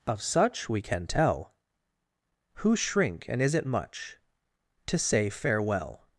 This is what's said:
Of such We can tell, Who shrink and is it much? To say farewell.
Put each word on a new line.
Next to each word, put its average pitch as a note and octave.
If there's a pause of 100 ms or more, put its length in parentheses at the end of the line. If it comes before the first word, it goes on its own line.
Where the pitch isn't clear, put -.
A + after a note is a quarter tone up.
Of A2
such -
We G#2+
can F2
tell, G2+ (1000)
Who A3
shrink D3
and B2
is C#3
it D#3+
much? - (680)
To F3
say G#2+
farewell. G#2 (120)